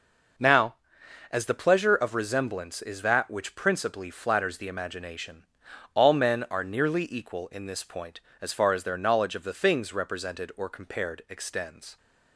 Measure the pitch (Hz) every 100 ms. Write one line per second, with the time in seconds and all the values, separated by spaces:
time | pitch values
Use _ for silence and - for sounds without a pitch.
0 | _ _ _ _ 131 139 113 _ _ _
1 | - - - 123 113 120 170 190 208 208
2 | 120 113 110 131 127 90 87 - - 98
3 | 104 123 - 104 - - 196 190 107 98
4 | 92 - 120 107 95 87 98 92 90 90
5 | 87 82 - 82 _ _ - - - -
6 | 135 151 123 120 - 95 92 107 151 170
7 | 175 120 - 90 90 98 98 92 - 90
8 | 85 - _ _ 95 - 101 92 95 90
9 | 101 113 101 98 95 - 196 151 104 98
10 | 90 95 92 87 87 - 95 - 92 -
11 | 87 80 - 95 - 98 82 80 - -
12 | _ _ _